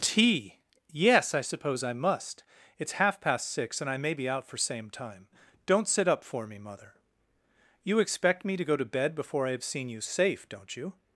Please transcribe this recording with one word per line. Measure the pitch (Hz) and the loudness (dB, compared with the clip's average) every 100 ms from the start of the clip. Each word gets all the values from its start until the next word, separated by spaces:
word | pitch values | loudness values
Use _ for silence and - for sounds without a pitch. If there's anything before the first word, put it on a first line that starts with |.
"Tea! | - - 233 175 98 _ _ _ _ | 2 4 4 4 -4 _ _ _ _
Yes, | 151 202 240 - | 2 6 6 4
I | 147 | -2
suppose | - 160 151 127 | -2 -4 -2 -2
I | 123 | -4
must. | 120 170 151 - - _ - - _ | 0 0 0 -6 -16 _ -20 -20 _
It's | - | -10
half | - 202 - | 2 2 2
past | 156 123 - | -2 -2 -2
six, | - 117 - | -4 -4 -4
and | 143 | -4
I | 135 | -2
may | 151 | -2
be | 151 127 | -2 -2
out | 131 - | -4 -6
for | 117 | -6
same | - 120 110 | -4 -4 -8
time. | - 123 95 95 _ - _ | -12 -12 -12 -20 _ -20 _
Don't | - 196 220 | 2 2 4
sit | - 180 | 2 4
up | 147 | 2
for | - 127 110 | 0 -8 -8
me, | 104 | -12
mother." | 104 101 104 _ _ _ _ _ _ _ _ _ | -14 -16 -18 _ _ _ _ _ _ _ _ _
"You | 180 220 | 0 2
expect | 202 - 180 180 | 2 4 2 2
me | 196 190 | -2 -2
to | |
go | 151 | 0
to | 147 | 0
bed | 117 131 143 | 0 0 0
before | 156 139 143 131 | -2 -4 -2 -2
I | |
have | 127 | -2
seen | - 147 127 | -6 -6 -8
you | 113 | -8
safe, | - - 190 139 - | -6 2 2 0 -10
don't | 101 98 | -16 -12
you?" | - 165 - _ | -10 -10 -12 _